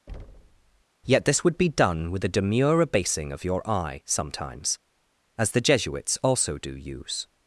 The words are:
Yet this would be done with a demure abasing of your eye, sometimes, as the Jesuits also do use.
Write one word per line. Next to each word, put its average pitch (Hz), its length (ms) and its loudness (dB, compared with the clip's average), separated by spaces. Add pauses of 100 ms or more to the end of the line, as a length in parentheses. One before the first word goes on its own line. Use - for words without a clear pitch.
(1040)
Yet 123 200 4
this - 200 2
would 170 120 4
be 180 120 4
done 85 420 2
with 95 140 -2
a 98 40 0
demure 120 520 2
abasing 87 500 0
of 71 140 -10
your 90 240 -2
eye, 80 360 -2
sometimes, 71 760 -4 (580)
as 113 140 0
the 123 100 2
Jesuits 98 640 0
also 123 360 2
do 67 180 -8
use. 67 500 -10 (200)